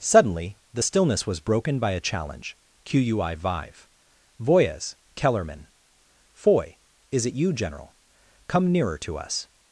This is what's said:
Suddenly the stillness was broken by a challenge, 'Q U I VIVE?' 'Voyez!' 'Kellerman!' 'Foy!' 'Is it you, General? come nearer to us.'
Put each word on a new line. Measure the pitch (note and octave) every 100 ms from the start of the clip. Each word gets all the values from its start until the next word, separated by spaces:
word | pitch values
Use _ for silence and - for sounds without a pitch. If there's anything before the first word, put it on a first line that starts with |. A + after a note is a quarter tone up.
Suddenly | - A3 C3 E2 F2 - _
the | -
stillness | - F#3+ F3 F#2+ -
was | F2
broken | - A2 D#3 C3+
by | A2+
a | F#2
challenge, | - F#2 D2 C#2+ - - _ _
'Q | - C#3
U | A#2+ G#2+
I | E2
VIVE?' | E2 F#2 F2 C#2+ - - _ _ _ _ -
'Voyez!' | A#2 F3+ G#2+ D2+ - - _
'Kellerman!' | - C#3+ A2+ D#2+ D2+ - _ _ _ _ _ _
'Foy!' | _ G#3+ D#3+ E2 - _ _ _
'Is | C3
it | A#2
you, | B2+ F3+
General? | C3 F2+ D2 C#2 _ _ _ _ _ -
come | F3+ F3+
nearer | F3 A2+ D#2
to | - D2+
us.' | - - - _ _